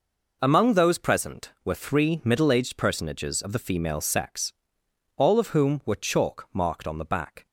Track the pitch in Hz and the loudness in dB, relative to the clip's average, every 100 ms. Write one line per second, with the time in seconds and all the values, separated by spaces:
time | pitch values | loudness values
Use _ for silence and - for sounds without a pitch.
0 | _ _ _ _ 131 160 240 185 170 170 | _ _ _ _ 2 4 4 4 4 2
1 | - 95 78 64 - _ - 90 - 147 | 0 0 -2 -12 -16 _ -6 -6 0 0
2 | 151 165 113 120 156 123 127 - 107 85 | 2 0 0 2 4 2 0 -2 -2 -2
3 | 80 71 73 71 98 107 - 87 82 76 | -6 -6 -6 -6 -6 -8 -4 -2 -2 -4
4 | - - - - - _ _ _ _ _ | -2 -4 -4 -8 -10 _ _ _ _ _
5 | _ - 143 226 208 156 139 143 - 101 | _ 0 4 4 2 2 2 0 -4 -4
6 | - 170 87 - - 92 85 73 - 78 | -2 0 0 -4 -8 -2 -2 -2 -8 -8
7 | 80 92 73 - _ | -4 -4 -6 -16 _